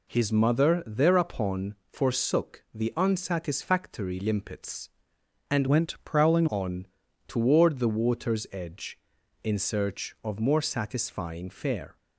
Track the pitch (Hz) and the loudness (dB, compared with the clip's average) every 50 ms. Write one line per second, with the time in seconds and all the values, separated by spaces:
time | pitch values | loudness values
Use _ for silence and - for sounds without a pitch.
0 | _ _ - 123 113 101 110 107 110 117 120 123 139 156 170 175 - 127 110 113 | _ _ -2 0 0 2 4 4 4 4 4 4 4 4 2 0 -2 -8 -2 2
1 | 139 175 185 185 170 - - - 110 98 95 95 95 98 104 _ _ _ - - | 4 4 4 4 2 0 -2 -2 -2 0 0 -2 -4 -4 -8 _ _ _ -4 0
2 | - 131 127 - - - - - - - - - _ _ - 110 110 110 - 160 | 0 0 2 0 -2 0 -2 -2 -2 -4 -16 -20 _ _ -6 -4 -4 -2 0 0
3 | 185 196 196 175 - - 180 160 - - 143 - - - 185 180 - - - - | 2 2 2 0 -2 -4 -4 -4 -2 -4 -6 -6 0 0 -2 -2 -2 -8 -8 -6
4 | 104 92 92 92 98 107 107 101 - - - - - - - - - - _ _ | -4 -4 -4 -2 0 0 0 -2 -4 -6 -14 -14 -12 -14 -12 -12 -14 -16 _ _
5 | _ _ _ _ _ _ _ _ _ _ 143 143 135 131 143 156 165 - - - | _ _ _ _ _ _ _ _ _ _ 0 0 2 4 4 2 2 0 -6 -16
6 | _ - - 151 151 160 165 170 165 151 110 101 95 92 90 92 92 _ _ _ | _ -2 2 2 4 4 4 4 2 2 0 -2 -2 -2 -4 -6 -8 _ _ _
7 | _ _ _ _ _ - - 117 113 123 147 160 170 170 147 127 123 113 107 110 | _ _ _ _ _ -6 -2 0 2 4 6 6 6 4 4 2 0 0 0 0
8 | 113 120 120 117 - 120 113 110 - - - 95 87 85 85 - - - - _ | 0 0 0 0 -2 -2 -2 -2 -4 -8 -8 -8 -8 -8 -10 -12 -14 -14 -14 _
9 | _ _ _ _ _ _ _ _ - 113 107 101 - - - 104 101 101 98 - | _ _ _ _ _ _ _ _ -2 -2 -2 0 -2 -2 -2 0 0 -2 -2 -6
10 | - - - _ - 110 101 104 110 131 151 156 147 - - 127 107 - - 120 | -12 -12 -12 _ -6 -6 -4 0 0 2 2 2 0 -2 -4 -4 -4 -4 -4 -6
11 | - - - - 87 82 82 85 90 92 - - - 143 123 90 73 - - _ | -6 -6 -6 -6 -6 -6 -6 -6 -8 -10 -10 -6 -4 -4 -2 -4 -6 -10 -16 _
12 | _ _ _ | _ _ _